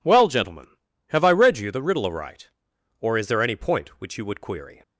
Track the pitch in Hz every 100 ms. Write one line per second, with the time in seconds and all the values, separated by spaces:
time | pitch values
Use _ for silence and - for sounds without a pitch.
0 | 160 240 214 127 90 80 65 _ _ _
1 | _ 156 180 175 247 135 101 127 151 170
2 | 95 82 71 - - _ _ _ _ _
3 | 113 113 104 113 120 107 - 143 - _
4 | 98 - 101 101 - 87 69 - _